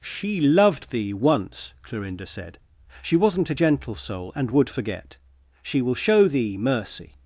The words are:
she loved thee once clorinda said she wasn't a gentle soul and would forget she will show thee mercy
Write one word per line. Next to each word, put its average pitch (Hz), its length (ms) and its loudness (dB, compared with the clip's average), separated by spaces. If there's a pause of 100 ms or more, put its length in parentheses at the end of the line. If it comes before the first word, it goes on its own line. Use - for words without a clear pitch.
she 202 400 -6
loved 165 480 4
thee 104 240 -4
once 117 600 -2 (100)
clorinda 95 420 -8
said 87 320 -12 (460)
she - 120 0
wasn't 180 340 2
a 156 60 -2
gentle 143 420 2
soul 92 380 -8
and 131 180 -2
would 131 200 4
forget 98 480 -8 (460)
she - 180 -2
will 123 140 0
show 208 340 4
thee 117 280 0
mercy 107 580 -4 (120)